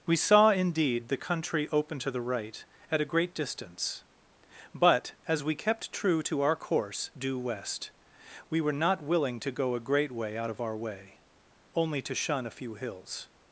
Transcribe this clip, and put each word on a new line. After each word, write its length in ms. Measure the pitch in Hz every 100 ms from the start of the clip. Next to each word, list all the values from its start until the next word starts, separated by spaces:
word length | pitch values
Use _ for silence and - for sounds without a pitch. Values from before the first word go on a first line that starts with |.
| -
We 80 |
saw, 340 | 170 - 208 214
indeed, 600 | 190 185 160 147 120 117
the 80 | 139
country 520 | - 170 156 156 151
open 300 | 151 151 147
to 120 | 139
the 100 | 123
right 440 | 120 127 110 - - - -
at 120 | 156
a 40 |
great 300 | 147 160 175
distance; 680 | - 135 - 95 87 - - - _ _ _ - - -
but, 400 | 135 175 127 - - -
as 160 | 160
we 120 | 143
kept 360 | 151 214 220 -
true 320 | - 196 160
to 180 | 147 143
our 140 | 139
course, 560 | 160 - 156 101 - - 135
due 200 | 135 131
west, 540 | 123 104 - - - _ _ - - - -
we 120 | 160
were 120 | 151
not 280 | 143 165 185
willing 380 | 147 170 139 120
to 100 | 139
go 240 | 135 127
a 40 | 123
great 320 | 117 143 147
way 260 | 120 110 110
out 140 | 113
of 120 | 107
our 160 | 117 110
way, 440 | 113 98 98 - _ _ _ _ _
only 280 | 165 160 147
to 100 | -
shun 320 | 127 - 143 120
a 60 |
few 240 | - 123 104
hills. 540 | 123 92 - - - _ _